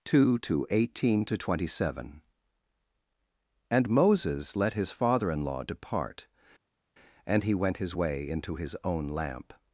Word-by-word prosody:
Two 135 -6 +5
to 80 -9 -1
eighteen 110 0 +2
to - - -2
twenty - - -2
seven 75 +2 -5 1.5
And 120 -1 +3
Moses 120 - +3
let 100 +1 0
his 100 -3 -1
father 120 -6 +2
in 75 -2 -2
law 70 -2 -4
depart; - - -6 1.0
and 105 +2 +3
he 105 0 +1
went 95 -1 0
his 90 -2 -5
way 75 -5 -2
into 80 -1 -5
his - - -6
own 80 -5 -2
lamp. 75 -4 -6
95 Hz, 140 wpm, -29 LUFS, 75-115 Hz, 1.5 s, Two